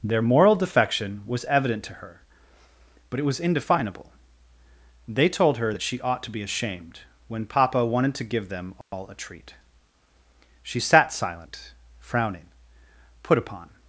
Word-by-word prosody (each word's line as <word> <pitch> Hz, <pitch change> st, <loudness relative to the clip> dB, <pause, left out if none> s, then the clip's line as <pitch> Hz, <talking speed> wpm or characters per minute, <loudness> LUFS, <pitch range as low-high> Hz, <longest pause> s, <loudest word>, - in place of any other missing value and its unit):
Their 110 Hz, +1 st, 0 dB
moral 175 Hz, -, +7 dB
defection 110 Hz, -, 0 dB
was 125 Hz, 0 st, -5 dB
evident 130 Hz, -7 st, +1 dB
to -, -, -11 dB
her, -, -, -18 dB, 0.9 s
but 125 Hz, -, -4 dB
it 145 Hz, -, -2 dB
was 140 Hz, -3 st, -1 dB
indefinable. 170 Hz, -, -1 dB, 1.0 s
They 135 Hz, +10 st, +3 dB
told 155 Hz, -6 st, +2 dB
her 110 Hz, -2 st, -2 dB
that 105 Hz, -, -6 dB
she 125 Hz, 0 st, -3 dB
ought 125 Hz, 0 st, -2 dB
to 115 Hz, -, -9 dB
be 110 Hz, -2 st, -7 dB
ashamed 95 Hz, -5 st, -6 dB, 0.3 s
when 110 Hz, -1 st, -7 dB
papa 130 Hz, +1 st, +2 dB
wanted 125 Hz, +4 st, 0 dB
to 140 Hz, -, -7 dB
give 110 Hz, -4 st, -5 dB
them 95 Hz, 0 st, -10 dB
all 95 Hz, 0 st, -13 dB
a -, -, -17 dB
treat. -, -, -14 dB, 1.1 s
She -, -, -5 dB
sat -, -, +6 dB
silent, 85 Hz, -1 st, -7 dB, 0.4 s
frowning, 105 Hz, -, -4 dB, 0.8 s
put -, -, +4 dB
upon. -, -, -8 dB
115 Hz, 150 wpm, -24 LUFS, 100-135 Hz, 1.1 s, moral